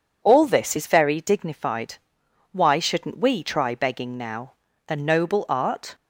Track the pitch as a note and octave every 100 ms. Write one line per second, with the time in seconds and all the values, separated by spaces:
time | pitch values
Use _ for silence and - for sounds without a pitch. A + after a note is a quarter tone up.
0 | _ _ G3+ C4+ D4+ D3 - D#3 - E3+
1 | D3 D#3 - G3+ E3 D3 C#3+ A2+ A#2 -
2 | _ _ _ _ _ F#3 D#3+ C#3 - E3+
3 | - - A#3+ A3+ - D#3 B2 B2 C3+ B2
4 | B2 B2 A#2 A2 B2+ _ _ _ _ D3
5 | D3 D#3+ E3+ G#3 - C3 E3 - - -